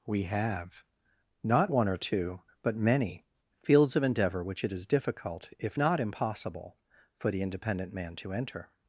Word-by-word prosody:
We 105 -3 -1
have, 100 -2 -3 0.6
not 115 +2 +4
one 120 -7 +3
or 95 - 0
two, 90 0 -1 0.2
but 115 -2 0
many, 115 -2 +2 0.3
fields 145 -2 +7
of 155 - +4
endeavor 100 -8 +2
which 95 +1 -5
it 100 - -1
is 90 0 -4
difficult, 140 +1 -2
if - - -4
not 155 +4 +3
impossible, 110 -1 -4 0.4
for 105 - -1
the 95 -1 -3
independent 95 0 -4
man 85 -3 -7
to 95 +3 -8
enter. 125 +4 -6
105 Hz, 160 wpm, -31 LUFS, 95-120 Hz, 0.6 s, fields